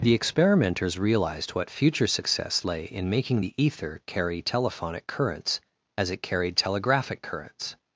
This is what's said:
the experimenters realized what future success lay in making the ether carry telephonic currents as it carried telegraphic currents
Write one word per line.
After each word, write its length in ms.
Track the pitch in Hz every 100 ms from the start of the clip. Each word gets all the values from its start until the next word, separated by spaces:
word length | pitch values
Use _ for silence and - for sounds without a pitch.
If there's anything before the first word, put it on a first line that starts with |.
the 140 | 117
experimenters 800 | 117 - - 185 202 95 85 92 90
realized 540 | 104 110 82 78 -
what 180 | 92 87
future 380 | - 147 - 110
success 580 | - - - 82 -
lay 220 | 90 82 82
in 240 | 104 92
making 320 | 117 - 120
the 160 | 92 -
ether 460 | 147 - 78 78
carry 380 | - 101 87 85
telephonic 640 | - 123 123 - 85 85 -
currents 520 | - 127 78 - - _ _ _ -
as 140 | 92
it 100 | 95
carried 340 | - 92 87
telegraphic 680 | 87 95 101 113 135 - 92
currents 540 | - 80 73 - - - _